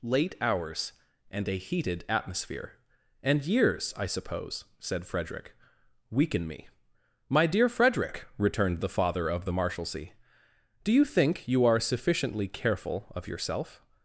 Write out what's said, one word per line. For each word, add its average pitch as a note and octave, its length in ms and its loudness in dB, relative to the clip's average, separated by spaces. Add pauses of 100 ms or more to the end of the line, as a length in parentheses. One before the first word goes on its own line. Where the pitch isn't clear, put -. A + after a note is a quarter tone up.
'Late C3+ 380 0
hours, F2+ 520 -2 (360)
and G2 180 -4
a F#2+ 120 -2
heated F#2+ 500 -2
atmosphere, - 720 -6 (420)
and C#3+ 240 0
years, F#3+ 500 2
I G2+ 120 -4
suppose,' - 580 -6 (120)
said F#2 280 -6
Frederick, - 480 -6 (560)
'weaken G#2+ 380 2
me.' - 200 -10 (640)
'My D#3 140 6
dear G#3 220 4
Frederick,' A#3 580 2 (120)
returned G2 420 2
the F#2 80 -2
Father F2 400 0
of F2+ 180 -2
the F2+ 80 -2
Marshalsea, F2 600 -4 (760)
'do G#3+ 80 2
you C#4 140 6
think E3 420 2
you B2+ 160 4
are A#2 160 6
sufficiently A#2 680 0
careful G2 680 -2
of - 140 -8
yourself? - 560 -6 (240)